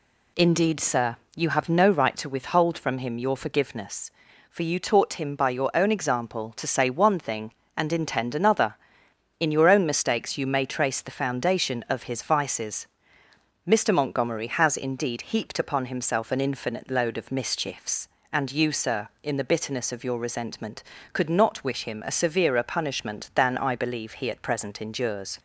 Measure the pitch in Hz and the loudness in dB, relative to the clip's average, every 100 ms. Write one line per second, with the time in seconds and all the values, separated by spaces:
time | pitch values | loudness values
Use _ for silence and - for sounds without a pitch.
0 | _ _ _ - 175 165 165 156 - 139 | _ _ _ 4 4 6 2 2 0 0
1 | 120 117 _ - 165 151 - 170 196 160 | 0 -4 _ -2 0 0 2 6 6 6
2 | 131 - 143 131 - 180 170 165 135 131 | 2 0 -6 -6 2 4 4 0 -2 -2
3 | 127 117 127 135 - 143 135 113 98 - | -4 -4 -2 -2 0 0 0 -6 -10 -12
4 | - _ _ - _ - 165 180 - 208 | -14 _ _ -20 _ -6 -2 -2 4 4
5 | - - 147 143 135 127 135 151 208 214 | 4 -2 -6 0 0 2 0 2 2 2
6 | 143 120 117 117 110 - 120 - 127 131 | 0 0 -2 -6 -8 -8 -4 2 2 4
7 | 208 185 - 107 110 _ _ - 156 165 | 4 4 -4 -6 -8 _ _ -4 0 0
8 | 156 127 120 147 208 208 110 - _ _ | 0 -2 -2 2 2 4 0 -2 _ _
9 | _ _ _ _ 160 151 160 202 165 143 | _ _ _ _ 0 6 8 8 4 0
10 | - 120 - - 135 135 135 - 139 - | 0 -2 -4 -4 0 0 -2 0 -2 -2
11 | - - 135 123 170 190 - 120 - 127 | -10 -4 -4 0 0 0 0 -4 -4 -4
12 | - 120 - 156 139 - 110 - - _ | -4 -8 0 0 0 -6 -6 -8 -14 _
13 | _ _ _ _ _ _ - 220 - 175 | _ _ _ _ _ _ 2 2 4 2
14 | 127 - 120 113 113 - 160 - 135 131 | 2 0 -2 -2 -4 2 2 2 -6 -2
15 | 139 117 - 220 - - - 139 123 127 | -4 -4 -2 -4 -2 -6 -2 -2 -2 -4
16 | - 117 113 131 139 135 123 113 - 127 | -2 -2 0 0 0 -2 -6 -6 -4 -2
17 | 120 113 - 131 - - - - - - | 0 -4 -6 -6 -4 -6 -6 -8 -8 -8
18 | - _ _ 147 135 143 156 139 135 110 | -8 _ _ -4 -2 0 0 0 -2 -2
19 | 104 _ 147 139 131 165 - 135 - 117 | -4 _ -4 -4 0 0 0 -6 -4 -6
20 | 127 120 117 120 117 - 110 - - - | -4 -4 -4 -6 -8 -8 -10 -10 -18 -20
21 | - - 160 170 220 - 135 117 - 107 | -8 -4 0 4 4 2 -6 -6 -8 -8
22 | - - 170 170 165 123 - 175 151 - | -6 -2 0 2 2 2 0 -2 -2 -4
23 | 113 107 - - 127 127 131 123 123 120 | -8 -10 -4 0 2 0 -2 -2 -4 -6
24 | 110 - 123 - - 117 104 101 110 110 | -10 -6 -6 -6 -4 -4 -4 -8 -10 -4
25 | 120 101 98 - | -4 -4 -10 -12